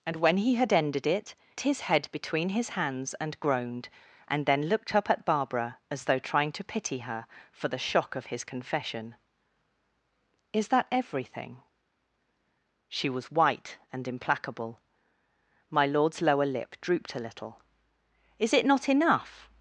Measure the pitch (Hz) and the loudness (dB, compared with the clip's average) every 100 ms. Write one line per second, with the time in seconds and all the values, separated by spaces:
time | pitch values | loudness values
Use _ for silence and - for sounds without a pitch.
0 | - 160 160 185 226 240 247 180 151 139 | -6 2 4 4 2 2 4 4 4 0
1 | 147 196 - - _ - 269 277 - 156 | 0 0 -4 -20 _ -4 -2 -2 2 2
2 | - 147 - 160 180 202 233 - 151 131 | 2 -10 -4 -2 0 -2 -2 -4 -4 -4
3 | 131 - 156 147 151 127 123 120 - - | -8 -6 -8 -2 0 0 0 -8 -12 -20
4 | - _ - 147 143 139 151 220 - 208 | -20 _ -4 -2 2 2 2 -2 2 0
5 | - - - 151 135 123 117 127 _ 143 | 2 0 2 0 0 -2 -4 -8 _ -6
6 | - 131 - 147 151 - 190 214 - 131 | 0 0 2 0 0 -4 -8 -8 -6 -8
7 | 117 113 - - - _ 139 127 - 175 | -6 -10 -10 -20 -20 _ -4 -4 0 0
8 | - 135 - 123 - 127 127 156 - 117 | 0 -8 -8 -10 -8 -10 -4 -4 -4 -8
9 | 113 117 _ _ _ _ _ _ _ _ | -10 -16 _ _ _ _ _ _ _ _
10 | _ _ _ _ _ 214 208 254 - 254 | _ _ _ _ _ -2 2 2 2 -2
11 | - 139 127 - 117 123 _ _ _ _ | -2 -6 -6 -12 -12 -16 _ _ _ _
12 | _ _ _ _ _ _ _ _ _ - | _ _ _ _ _ _ _ _ _ -6
13 | 147 127 - 156 151 123 - - _ 127 | -4 -4 -4 2 2 2 -10 -20 _ -8
14 | 127 123 - 143 - 127 113 117 _ _ | -8 -6 -2 -2 -2 -8 -10 -10 _ _
15 | _ _ _ _ _ _ _ 151 143 147 | _ _ _ _ _ _ _ 0 2 4
16 | 156 - 160 143 143 127 - - - 180 | 2 2 2 4 2 -2 -8 -10 -2 -2
17 | - 131 113 - 107 - _ _ _ _ | -2 -10 -10 -10 -14 -14 _ _ _ _
18 | _ _ _ _ 220 285 269 269 - 269 | _ _ _ _ 2 4 4 2 4 4
19 | 320 156 - - - _ | 4 2 -2 -20 -20 _